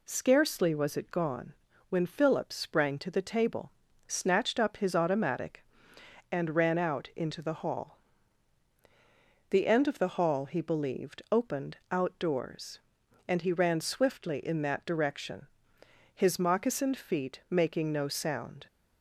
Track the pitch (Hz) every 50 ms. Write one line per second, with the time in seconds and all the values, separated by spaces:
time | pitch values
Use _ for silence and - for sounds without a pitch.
0 | _ - - - - 254 254 285 311 - - - 190 170 156 147 143 151 - 147
1 | - - - 180 170 147 123 - - 143 - _ _ _ _ _ _ _ 190 180
2 | 180 170 - - 285 277 226 127 - _ - - - - - 165 147 143 139 147
3 | - 185 - 190 185 - - 233 226 226 - - - - _ _ _ _ _ _
4 | _ - - - - 190 180 196 254 - - - 220 208 - - 208 185 175 170
5 | 170 170 190 220 208 139 123 - - - - - _ _ _ _ - - - -
6 | - - - - _ _ - 175 170 160 151 165 165 165 165 170 175 165 143 120
7 | - - _ - 170 156 151 - 147 160 160 - - 165 127 - - - - _
8 | _ _ _ _ _ _ _ _ _ _ _ _ _ _ _ _ _ _ _ _
9 | _ _ _ _ _ _ _ _ _ _ - 190 170 - 220 247 285 302 - -
10 | 185 185 - - 175 160 147 135 139 139 - 170 156 - 165 156 147 135 117 -
11 | - 143 - - - _ 208 233 240 _ 147 139 139 147 - - _ _ 180 185
12 | 185 - _ _ 185 165 143 123 - - - - - - - - _ _ _ _
13 | _ _ _ _ _ - 180 175 160 190 175 175 180 175 165 160 - - - -
14 | 262 269 - - - 175 147 127 - - 165 156 147 143 139 - _ - 170 156
15 | 151 143 - - - - 85 95 143 _ _ _ _ _ _ _ - _ _ _
16 | _ _ _ - 202 180 165 - 180 175 175 196 - 262 - - 277 269 269 -
17 | - - 190 151 131 - - - _ _ 180 180 165 156 - 175 156 156 151 147
18 | 143 143 - - - 160 143 117 127 - - 139 - - _ _ _ _ _ _